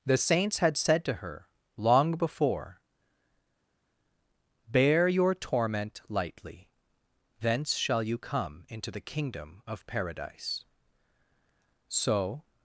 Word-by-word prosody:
The 130 -2 +4
Saints 185 +9 +3
had 165 -5 +3
said 160 +3 +3
to - - -1
her, - - -12 0.3
long 130 +9 +5
before:" 165 -1 -2 1.9
Bear 145 +9 +5
your 185 +1 +4
torment 110 - -2
lightly: - - -6 0.7
thence 115 +5 +1
shall 115 - +1
you 115 +2 -3
come 90 - -5
into 110 -1 -8
the 105 - -8
kingdom 110 - -7
of 110 -4 -10
Paradise." - - -5 1.2
So 105 - 0
130 Hz, 105 wpm, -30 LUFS, 110-160 Hz, 1.9 s, long